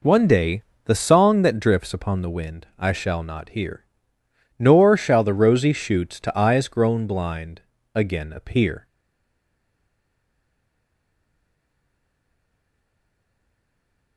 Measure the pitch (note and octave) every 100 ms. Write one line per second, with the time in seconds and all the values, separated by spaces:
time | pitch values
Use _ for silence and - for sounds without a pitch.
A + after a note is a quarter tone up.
0 | C#3+ G#3+ G#3+ G2+ E2 G2 _ _ - A2
1 | - E3 G3+ G#3+ F3 A2 A2+ F#2 - -
2 | - G2 F2+ E2+ D#2+ D#2+ - _ F#2 -
3 | G2 E2+ D#2+ D#2+ - - F#2 - _ _
4 | _ _ _ _ _ _ A#2+ E3 G3+ G#3+
5 | - A#2 G#2+ G2 A2 B2 D3 D3 - F#2+
6 | F2 - - G2+ G#2+ B2+ C3+ - A#2 A#2
7 | G#2+ F#2 F2 D#2+ D#2+ D#2 _ _ _ A2
8 | G2+ F2 D#2 - - B2+ G2 C#2 _ _
9 | _ _ _ _ _ _ _ _ _ _
10 | _ _ _ _ _ _ _ _ _ _
11 | _ _ _ _ _ _ _ _ _ _
12 | _ _ _ _ _ _ _ _ _ _
13 | _ _ _ _ _ _ _ _ _ _
14 | _